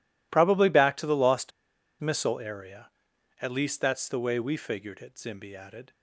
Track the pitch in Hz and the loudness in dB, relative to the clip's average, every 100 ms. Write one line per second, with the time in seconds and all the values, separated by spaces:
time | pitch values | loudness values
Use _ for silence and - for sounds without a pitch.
0 | _ _ _ 156 175 196 196 151 139 - | _ _ _ 4 4 6 6 6 6 0
1 | 151 147 127 127 - _ _ _ _ _ | -2 4 4 4 -2 _ _ _ _ _
2 | 151 147 117 127 107 101 95 98 113 _ | -4 0 -2 -2 -6 -10 -14 -18 -20 _
3 | _ _ _ _ 131 127 143 - 135 131 | _ _ _ _ -6 -2 -4 0 -2 -2
4 | - 131 120 120 120 151 - 104 101 95 | -4 -4 -2 -2 -2 -6 -6 -8 -8 -14
5 | 127 - 120 101 101 95 95 110 135 _ | -18 -14 -12 -12 -14 -14 -16 -18 -20 _